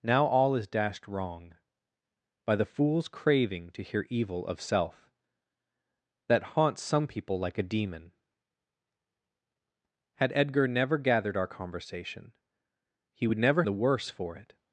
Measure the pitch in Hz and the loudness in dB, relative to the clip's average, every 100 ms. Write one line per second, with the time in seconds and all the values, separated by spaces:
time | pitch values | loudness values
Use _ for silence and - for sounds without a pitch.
0 | 113 127 147 131 135 131 104 110 104 101 | 4 2 4 4 2 0 -2 0 -2 -4
1 | - 98 92 85 85 82 _ _ _ _ | -8 -6 -6 -8 -16 -20 _ _ _ _
2 | _ _ _ _ - 107 104 - 147 160 | _ _ _ _ 0 2 0 2 2 2
3 | - - - 143 113 90 85 - 98 107 | -4 -2 2 2 2 -4 -10 -12 -4 -4
4 | - 120 104 90 87 92 - 101 80 - | -2 -2 -2 -4 -6 -8 0 0 0 -6
5 | _ _ _ _ _ _ _ _ _ _ | _ _ _ _ _ _ _ _ _ _
6 | _ _ - 117 - - 156 95 - 151 | _ _ 0 0 2 0 0 0 -2 0
7 | 147 - - 92 90 - 92 110 101 82 | 0 -8 -6 -4 -4 -4 -4 -2 -4 -8
8 | 82 _ _ _ _ _ _ _ _ _ | -16 _ _ _ _ _ _ _ _ _
9 | _ _ _ _ _ _ _ _ _ _ | _ _ _ _ _ _ _ _ _ _
10 | _ _ 135 139 143 139 135 123 131 151 | _ _ 0 2 2 2 2 0 0 0
11 | 135 117 104 95 92 - 92 87 - 90 | 2 2 2 -2 -4 -6 -8 -8 -8 -10
12 | - - - _ _ _ _ _ _ _ | -10 -14 -18 _ _ _ _ _ _ _
13 | _ _ 113 110 120 156 165 101 123 131 | _ _ 0 4 4 4 2 2 2 0
14 | - - 87 85 104 - _ | -2 -8 -10 -10 -18 -20 _